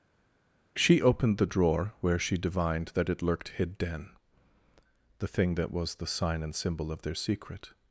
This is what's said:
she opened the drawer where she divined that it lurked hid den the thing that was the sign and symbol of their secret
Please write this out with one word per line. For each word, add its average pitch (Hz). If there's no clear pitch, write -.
she -
opened 120
the 98
drawer 87
where 87
she -
divined 85
that 87
it 87
lurked 85
hid 90
den 85
the -
thing 90
that 82
was 85
the -
sign 82
and 78
symbol 80
of 80
their 80
secret -